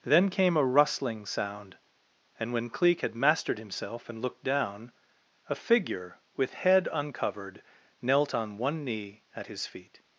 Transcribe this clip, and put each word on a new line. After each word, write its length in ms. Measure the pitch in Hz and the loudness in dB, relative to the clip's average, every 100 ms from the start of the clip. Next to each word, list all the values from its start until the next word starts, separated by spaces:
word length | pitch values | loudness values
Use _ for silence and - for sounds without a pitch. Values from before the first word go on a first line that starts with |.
Then 260 | 123 156 196 | 6 4 4
came 280 | - 185 165 | 2 2 4
a 80 | |
rustling 600 | 135 135 143 - 131 110 101 | 4 4 4 2 -4 -4 -6
sound, 500 | - 101 104 98 - _ _ _ _ _ _ | -4 -4 -6 -14 -18 _ _ _ _ _ _
and 120 | 113 | -2
when 200 | 120 117 | -2 -4
Cleek 300 | - 175 170 | 2 2 2
had 120 | 127 | -2
mastered 460 | 117 139 160 - 110 | 2 2 2 -2 -4
himself 500 | 107 - 101 117 - | -6 -8 -6 -8 -8
and 100 | 113 | -4
looked 240 | 123 - | -4 -4
down, 480 | 131 139 107 101 120 _ _ _ _ _ - | -2 0 -2 -6 -14 _ _ _ _ _ -6
a 80 | |
figure 640 | 147 - 233 143 95 90 - _ | -6 2 2 2 -6 -8 -14 _
with 180 | - 131 | -2 -2
head 360 | - 185 190 170 | 0 4 4 2
uncovered 720 | 156 147 - 110 104 98 95 _ _ _ _ | -4 -4 -2 -2 -2 -12 -12 _ _ _ _
knelt 320 | 120 139 147 | 2 2 2
on 240 | 123 110 104 | 0 -4 -2
one 260 | 127 160 | -4 -2
knee 400 | 139 110 101 104 _ | -4 -4 -6 -14 _
at 120 | - 104 | -12 -10
his 200 | 101 - | -8 -8
feet. 360 | 95 87 - _ | -10 -16 -20 _